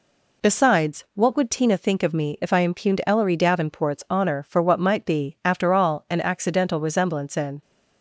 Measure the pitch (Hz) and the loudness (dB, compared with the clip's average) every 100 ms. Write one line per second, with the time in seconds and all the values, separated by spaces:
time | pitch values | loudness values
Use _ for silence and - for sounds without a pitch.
0 | _ _ _ _ 208 - 262 185 156 - | _ _ _ _ -2 2 4 4 0 -6
1 | - - 240 294 254 - 247 190 - 190 | -14 0 0 2 -2 0 2 2 0 0
2 | 170 160 147 147 175 180 175 175 202 190 | 0 0 -4 -4 0 2 0 0 -2 0
3 | - 214 196 165 175 175 156 - 151 143 | 0 0 0 2 2 0 -2 -2 -4 -4
4 | - 190 185 143 147 180 170 175 185 214 | -4 -2 0 -4 -2 0 2 2 2 0
5 | - 156 139 - 180 185 175 190 175 151 | -2 -2 -4 -4 -4 0 2 2 2 -2
6 | _ 170 170 180 - 175 185 160 156 170 | _ -4 -4 -4 -2 -2 -2 -2 -2 -2
7 | 180 151 143 160 143 143 _ _ _ _ | -2 -4 -6 -6 -6 -8 _ _ _ _